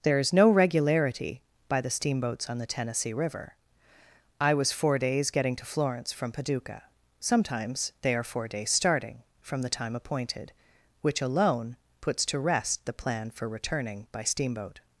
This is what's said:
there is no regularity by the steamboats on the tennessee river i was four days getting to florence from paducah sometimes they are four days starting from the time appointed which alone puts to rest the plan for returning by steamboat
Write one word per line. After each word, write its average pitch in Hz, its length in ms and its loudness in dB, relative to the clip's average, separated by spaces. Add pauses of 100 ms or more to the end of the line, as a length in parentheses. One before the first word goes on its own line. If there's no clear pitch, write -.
there 143 160 4
is 139 140 2
no 196 160 10
regularity 160 920 4 (260)
by 135 100 2
the 127 120 -4
steamboats 127 580 -2
on 120 80 -4
the 120 80 -6
tennessee 117 480 -4
river 143 400 -6 (840)
i 147 160 4
was 139 160 2
four 143 260 2
days 131 320 2
getting 131 280 0
to - 80 -16
florence 127 460 -2
from 120 200 -6
paducah 127 500 -4 (380)
sometimes 135 720 0 (100)
they 127 140 2
are 120 80 0
four 113 240 -6
days 104 240 -4
starting 127 480 0 (200)
from - 220 -6
the 123 80 -4
time 117 260 -4
appointed - 580 -6 (480)
which 151 200 0
alone 127 540 0 (260)
puts - 240 -2
to - 140 -2
rest 147 460 0
the - 80 -4
plan 113 360 -6
for - 180 -8
returning 110 640 -6
by 110 120 -8
steamboat 110 580 -4 (180)